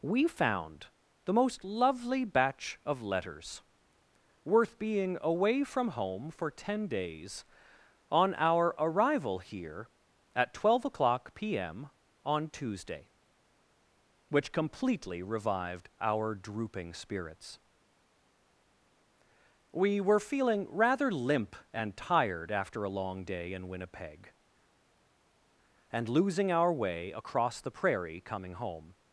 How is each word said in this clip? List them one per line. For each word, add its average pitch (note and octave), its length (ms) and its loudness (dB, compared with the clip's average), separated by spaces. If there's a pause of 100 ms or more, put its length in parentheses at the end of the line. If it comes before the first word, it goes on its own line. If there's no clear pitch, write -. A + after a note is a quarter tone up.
We B3 240 2
found F#2 600 -2 (380)
the F#3 80 0
most B3 300 2
lovely B3 640 0
batch C3+ 580 2
of C3 200 -4
letters, F#2 580 -4 (800)
worth A3 360 4
being G3 420 0
away G3 420 2
from B3+ 260 0
home A2+ 420 -4
for D#3+ 180 -6
ten G#3 380 -4
days, F2+ 580 -6 (640)
on F3+ 240 4
our E3 460 4
arrival E3 580 2
here F#2 520 -10 (460)
at B2 200 0
twelve A#3 300 4
o'clock B2+ 500 0
P.M. A#2+ 560 -6 (340)
on D3+ 240 0
Tuesday, F#2+ 600 -8 (1200)
which C#3+ 220 2
completely D#3 720 -2
revived F#2+ 680 -2 (100)
our G#2+ 340 0
drooping G2+ 640 -8
spirits; - 640 -10 (2000)
we G3+ 300 2
were G#3 300 4
feeling A#3+ 360 2
rather B3 440 2
limp B2+ 440 2 (160)
and A2 240 -4
tired G2 560 2
after G#2 320 -2
a G2 120 -2
long F#2+ 280 -4
day F2+ 300 -4
in F#2 140 -8
Winnipeg, F2+ 640 -12 (1600)
and A#2 160 0
losing F#3 440 2
our E3+ 200 4
way F#2 380 -2
across A#2 520 -2
the C3 100 -6
prairie F2+ 480 0
coming F#2+ 340 -8
home. F2 400 -10 (180)